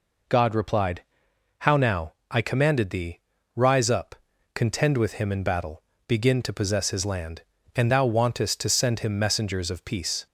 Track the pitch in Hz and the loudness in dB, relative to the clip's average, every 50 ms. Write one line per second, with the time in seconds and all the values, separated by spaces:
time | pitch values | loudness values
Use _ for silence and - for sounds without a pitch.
0 | _ _ _ _ _ _ - 123 120 117 104 110 101 - - 107 98 90 87 - | _ _ _ _ _ _ 2 2 2 4 2 -2 -2 0 0 0 0 0 -2 -6
1 | _ _ _ _ _ _ _ _ _ _ _ _ - 151 147 143 131 117 101 85 | _ _ _ _ _ _ _ _ _ _ _ _ 2 4 4 6 4 2 2 0
2 | 80 80 _ _ _ _ - 120 - - - 131 143 156 156 123 107 92 - 92 | -4 -8 _ _ _ _ -2 -2 0 0 0 2 2 2 2 2 0 -2 -2 -6
3 | 85 85 85 _ _ _ _ _ _ _ _ 120 123 131 135 135 117 110 120 95 | -6 -6 -8 _ _ _ _ _ _ _ _ 2 2 4 4 4 2 2 0 -2
4 | - _ - _ _ _ _ _ _ _ _ - 117 113 - - 151 147 143 123 | -2 _ -18 _ _ _ _ _ _ _ _ -2 -2 0 0 0 0 2 2 2
5 | 113 101 - - 110 101 98 98 92 98 90 87 85 78 80 - _ _ _ _ | 0 0 0 -4 -4 -2 -2 -2 0 -2 -2 -2 -4 -8 -14 -14 _ _ _ _
6 | _ - 120 110 110 131 127 127 117 - 104 - 107 95 104 101 - - - 98 | _ -2 -2 2 2 2 2 2 -2 -4 -4 -4 -2 0 0 -2 -2 -2 -4 -4
7 | 92 101 95 90 82 80 82 - _ _ _ _ _ - _ - 120 117 131 135 | -4 -4 -4 -4 -6 -8 -12 -14 _ _ _ _ _ -6 _ 0 2 2 4 2
8 | 135 123 107 113 120 123 117 - 110 98 - _ - 107 - - - 123 117 - | 2 2 2 2 2 2 0 -2 -2 -2 -2 _ -2 -2 0 0 0 0 0 -2
9 | - 110 101 101 107 101 - - 110 98 98 92 90 87 92 85 _ - 120 92 | -2 -2 0 0 0 0 0 -2 -2 -2 -2 -4 -4 -4 -6 -8 _ -6 -6 -4
10 | 85 - - - - _ | -4 -6 -6 -8 -8 _